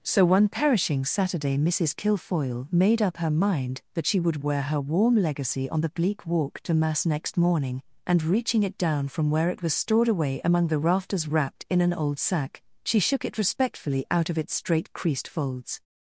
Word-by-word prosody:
So 190 - +4
one 190 +4 +5
perishing 195 - +1
Saturday 160 -5 0
Missus 160 0 +1
Kilfoyle 150 -11 -2
made 200 +6 +4
up 185 -5 0
her 165 -2 -1
mind 150 -7 0
that 165 -3 -4
she 200 - +3
would 165 -4 -1
wear 145 -1 -1
her 145 +1 -1
warm 180 - +2
legacy 140 - 0
on 155 +2 -1
the 165 - -1
bleak 185 +6 -2
walk 165 -4 -2
to - - -3
Mass 160 -1 +1
next 155 -2 -2
morning, 150 -7 +1 0.2
and 175 -2 +3
reaching 220 +6 +1
it 195 -1 -3
down 150 -5 0
from 150 +1 -1
where 160 +3 +2
it 180 - -7
was 165 -3 0
stored 230 +2 +2
away 155 -11 0
among 175 -1 +3
the 155 -2 +1
rafters 180 +1 0
wrapped 150 -3 -2
in 180 -1 +3
an 175 0 +2
old 145 -4 -2
sack, 145 -4 -2 0.2
she 220 - +3
shook 275 +9 +1
it - - -6
respectfully 185 - -1
out 170 -1 +1
of 170 - -3
its 155 - -3
straight 165 -2 -1
creased 150 -6 -2
folds. 130 -5 -5
165 Hz, 200 wpm, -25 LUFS, 145-185 Hz, 0.2 s, one